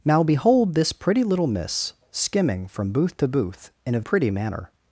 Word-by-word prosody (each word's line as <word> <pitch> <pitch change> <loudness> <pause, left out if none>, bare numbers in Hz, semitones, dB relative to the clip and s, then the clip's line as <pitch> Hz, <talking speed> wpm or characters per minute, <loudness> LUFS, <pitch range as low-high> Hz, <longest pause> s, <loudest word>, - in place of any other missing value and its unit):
Now 155 +2 +4
behold 190 - +4
this 160 0 +2
pretty 200 +9 +1
little 185 -6 +1
miss 100 - -2 0.2
skimming 115 - 0
from 100 0 -5
booth 170 +5 0
to 145 - +1
booth, 125 -9 -4
in 120 -2 -2
a 115 - 0
pretty 120 - +1
manner. 100 +1 -6
150 Hz, 185 wpm, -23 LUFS, -, 0.2 s, Now